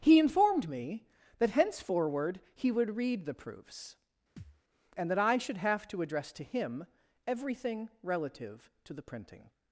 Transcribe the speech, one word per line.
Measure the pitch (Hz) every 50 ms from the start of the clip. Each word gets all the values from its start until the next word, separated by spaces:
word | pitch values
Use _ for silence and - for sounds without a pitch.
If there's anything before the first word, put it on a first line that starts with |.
He | - 302 320
informed | 311 311 285 - 359 415 415 403 330 185
me | 160 135 123 120 143 202 226 - _ _ _ _ - -
that | _ 233 220
henceforward | - 277 349 427 - - - - 185 175 160 156 143 143 147 170 185 185 - _ _
he | - - 254
would | 226 233 240 208 208
read | 233 247 247 247 202 165
the | 147 135
proofs, | - - 123 104 98 - - - - - - - _ _ _ _ _ _ _ _ - - - - _ _ _ _ _ _ _ -
and | 185 175 170
that | 185
I | 196 202 220 247
should | 254 247 - 240
have | 180 175 214 214 208 - -
to | - 180 170
address | 143 156 147 135 - -
to | - 147
him | - - 247 196 123 120 135 175 _ _ _ _ _ _ _ _
everything | - 254 233 277 277 247 - - 240 226 220 220 226 _ _
relative | - 180 180 175 156 135 - - 120 101 107 113 - _ _ _ _
to | - 151
the | 131
printing. | - - 131 113 101 - - 101 110 110 _ _ _ _